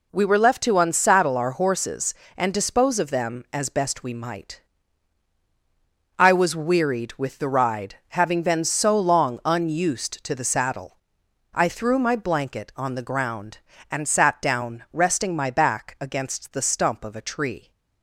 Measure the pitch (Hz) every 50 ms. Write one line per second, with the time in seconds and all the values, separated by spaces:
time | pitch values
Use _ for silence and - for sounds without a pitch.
0 | _ _ - 180 202 190 202 208 220 240 262 - - 247 208 180 170 170 160 -
1 | - 220 190 190 175 143 127 123 123 127 131 - 185 190 185 - - 101 - -
2 | - - - _ - - _ - 175 196 180 208 196 - _ 247 254 277 247 208
3 | 165 143 143 127 120 113 120 123 120 _ - 143 143 127 _ 143 139 135 - -
4 | - 127 120 117 117 120 110 98 - - - - _ _ _ _ _ _ _ _
5 | _ _ _ _ _ _ _ _ _ _ _ _ _ _ _ _ _ _ _ _
6 | _ _ _ - 180 190 185 180 185 170 156 165 151 160 180 170 160 143 127 117
7 | 120 117 - - 135 131 - _ 151 139 131 131 127 117 110 107 101 101 - _
8 | _ _ - 180 175 160 175 170 160 175 165 160 165 - - - - 214 214 214
9 | 190 175 175 170 151 127 120 - _ 156 165 175 170 160 151 160 185 170 127 107
10 | - - - - _ - 147 - 123 - - 139 127 131 - 101 92 - _ _
11 | _ _ _ _ _ _ _ _ _ _ - - 175 175 - - 226 240 254 269
12 | 254 233 247 226 196 185 165 147 139 127 - 110 104 - _ - 131 135 127 131
13 | 120 117 127 139 131 117 117 107 101 107 - - _ _ _ - - _ - 143
14 | 151 - - - 160 147 - _ - 143 127 123 120 120 117 117 - _ - 151
15 | 175 180 - - 214 190 170 156 139 131 127 160 156 135 113 104 - - - _
16 | 143 131 - 135 135 127 - - - - _ 135 - - - - 180 147 113 -
17 | - 107 107 110 _ - - - 147 131 101 - _ _ _ _ _ _ _ _